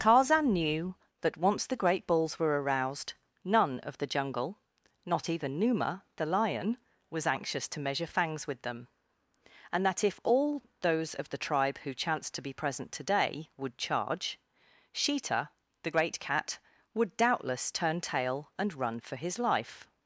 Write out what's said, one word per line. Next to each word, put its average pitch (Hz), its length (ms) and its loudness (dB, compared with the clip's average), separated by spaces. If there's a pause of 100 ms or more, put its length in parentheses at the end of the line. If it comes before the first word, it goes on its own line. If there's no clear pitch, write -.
Tarzan 262 500 6
knew 165 440 0 (260)
that - 160 2
once 180 300 2
the 254 80 0
great 185 320 2
bulls 160 320 2
were 151 200 2
aroused 135 540 -2 (300)
none 180 380 4
of - 180 -10
the 143 80 -2
jungle, 139 500 -2 (480)
not 175 240 0
even 156 300 -2
Numa, 208 420 0 (140)
the 160 100 -2
lion, 180 520 0 (340)
was 160 160 -2
anxious - 400 -2
to - 120 -8
measure 139 280 -4
fangs 160 400 -2
with 131 160 -8
them, 120 240 -8 (840)
and 180 140 0
that 190 180 2
if 202 200 0
all 285 400 2 (180)
those 160 320 0
of - 160 -8
the 135 80 -6
tribe 139 460 0
who 139 100 -6
chanced - 400 -4
to - 80 -8
be 135 100 -8
present - 400 -4
today 156 640 -2
would 135 200 -6
charge, - 600 -2 (540)
Sheeta, 151 560 -2 (340)
the 160 80 -4
great 165 300 2
cat, - 400 -2 (340)
would 220 240 -2
doubtless 226 540 0
turn 170 280 0
tail 135 600 -2
and 190 160 -2
run 123 260 -2
for - 160 -10
his 160 220 -6
life. 180 500 -2 (160)